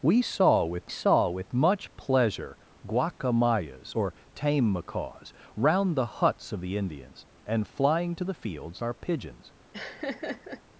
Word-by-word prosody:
We 170 - +6
saw 195 - +4
with 85 +2 -6
saw - - +4
with 95 +5 -7
much 190 +11 +2
pleasure 125 -6 +1 0.3
guacamayas, 115 - 0
or - - -1 0.2
tame 145 -7 +2
macaws, 90 -3 -6 0.2
round 165 - +3
the 130 -2 +2
huts 105 - 0
of - - -5
the 95 +3 -3
Indians, 75 -10 -7 0.2
and 110 -1 -1
flying 165 +5 +1
to 180 - -4
the 195 +1 -3
fields 90 - -8
our 120 0 -1
pigeons. 165 +2 -6
120 Hz, 135 wpm, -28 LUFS, 95-155 Hz, 0.3 s, We